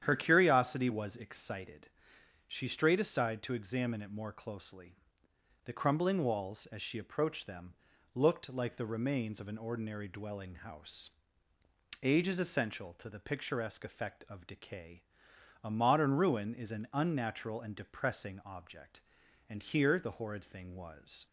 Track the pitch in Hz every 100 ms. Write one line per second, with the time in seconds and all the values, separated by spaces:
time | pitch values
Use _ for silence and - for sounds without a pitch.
0 | - 139 - 170 175 131 123 139 127 107
1 | 104 117 107 - - 98 92 76 - _
2 | - - - _ _ - 131 - 160 185
3 | 208 - 117 110 - 123 101 127 123 110
4 | 104 104 107 - - 101 - 95 87 92
5 | _ _ _ _ _ _ - - 147 151
6 | 175 196 131 104 95 107 - 107 - 113
7 | 98 - 156 - - 90 90 - _ _
8 | _ 123 151 170 - 127 120 - 113 113
9 | 127 139 110 107 104 110 113 120 110 104
10 | 101 92 104 101 95 87 104 78 - -
11 | - _ _ _ _ _ _ _ _ -
12 | 135 156 175 185 175 - 113 - 95 -
13 | 113 101 - 143 - 127 110 - 101 -
14 | 104 - - 98 82 95 - 98 82 85
15 | _ _ - - - - 110 110 117 151
16 | 143 139 185 117 104 120 110 110 113 139
17 | 170 147 113 - 117 110 113 101 98 -
18 | 131 - 104 95 101 92 85 85 69 -
19 | _ _ _ _ _ 104 - 156 139 175
20 | 117 - 110 104 - 98 90 90 85 73
21 | - - -